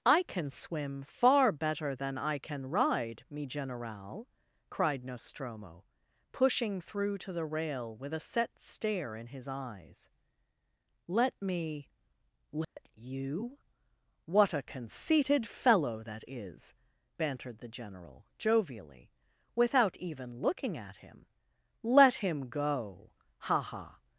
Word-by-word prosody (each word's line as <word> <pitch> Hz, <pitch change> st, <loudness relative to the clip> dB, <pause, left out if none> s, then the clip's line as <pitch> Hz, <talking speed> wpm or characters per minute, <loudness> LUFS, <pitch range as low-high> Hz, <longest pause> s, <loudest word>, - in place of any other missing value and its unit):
"I 290 Hz, +9 st, +8 dB
can 175 Hz, -, -4 dB
swim 140 Hz, -1 st, -4 dB
far 255 Hz, -, +6 dB
better 155 Hz, -3 st, -2 dB
than 135 Hz, 0 st, -4 dB
I 150 Hz, +1 st, -1 dB
can 140 Hz, -1 st, -7 dB
ride, 115 Hz, -3 st, +1 dB
mi 150 Hz, 0 st, -6 dB
General," 125 Hz, -, -7 dB, 0.4 s
cried 140 Hz, -5 st, 0 dB
Nostromo, 115 Hz, -, -9 dB, 0.5 s
pushing 240 Hz, -6 st, +3 dB
through 200 Hz, +3 st, -3 dB
to 190 Hz, 0 st, -8 dB
the 170 Hz, -1 st, -2 dB
rail 150 Hz, -8 st, -4 dB
with 140 Hz, +6 st, -8 dB
a 160 Hz, -, -1 dB
set 235 Hz, +8 st, -2 dB
stare 180 Hz, -, -3 dB
in 115 Hz, +1 st, -11 dB
his 130 Hz, +1 st, -11 dB
eyes. 130 Hz, -, -9 dB, 1.0 s
"Let 235 Hz, +9 st, +2 dB
me" 165 Hz, -7 st, -3 dB, 0.6 s
"Let 160 Hz, +1 st, -6 dB
you? 135 Hz, -, -6 dB, 0.6 s
What 200 Hz, +3 st, +5 dB
a 145 Hz, -3 st, -1 dB
conceited 275 Hz, -, +2 dB
fellow 160 Hz, -, +3 dB
that 110 Hz, 0 st, -10 dB
is," 105 Hz, -, -10 dB, 0.4 s
bantered 130 Hz, -7 st, -3 dB
the 120 Hz, +1 st, -12 dB
General, 105 Hz, -5 st, -12 dB
jovially, 125 Hz, -, 0 dB, 0.4 s
without 240 Hz, -3 st, +4 dB
even 130 Hz, -9 st, -8 dB
looking 365 Hz, -, -1 dB
at -, -, -12 dB
him. -, -, -20 dB, 0.6 s
"Let 260 Hz, +2 st, +9 dB
him 160 Hz, -, -2 dB
go! 120 Hz, -7 st, -3 dB, 0.2 s
Ha! -, -, +2 dB
ha! -, -, -10 dB
145 Hz, 120 wpm, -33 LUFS, 120-200 Hz, 1.0 s, Let